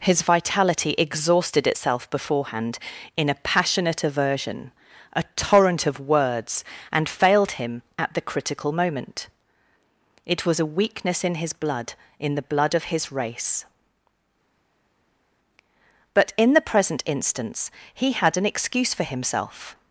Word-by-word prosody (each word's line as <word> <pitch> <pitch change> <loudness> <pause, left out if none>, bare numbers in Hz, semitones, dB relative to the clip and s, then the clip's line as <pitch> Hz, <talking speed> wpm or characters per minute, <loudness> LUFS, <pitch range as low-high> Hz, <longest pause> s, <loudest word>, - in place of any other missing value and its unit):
His 180 -2 +4
vitality 170 -2 +3
exhausted 165 -1 +2
itself 125 0 -1
beforehand 130 -5 -3 0.4
in 155 -3 +1
a 140 - +1
passionate 170 +2 +1
aversion, 140 -3 -2 0.4
a - - 0
torrent 190 -5 +5
of 145 -2 -1
words 135 -5 0 0.3
and 155 0 +1
failed 195 +3 +4
him 120 -1 -7 0.2
at - - -3
the - - -1
critical 145 - -4
moment. 165 -6 -3 1.0
It 175 0 -1
was 170 -2 +1
a 165 - +2
weakness 180 +2 -2
in 175 -1 0
his 165 -1 -4
blood 140 -7 -5 0.3
in 145 0 -2
the 145 - -2
blood 145 +3 0
of 170 -1 +1
his 160 -4 -3
race. 120 -4 -3 2.5
But - - +4
in 235 +5 +6
the 315 - +8
present 205 -8 +1
instance, - - -2 0.2
he 265 +1 0
had 180 -6 +2
an 195 - +1
excuse 250 +4 0
for 180 - -2
himself. 130 -5 -5
160 Hz, 135 wpm, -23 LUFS, 140-180 Hz, 2.5 s, the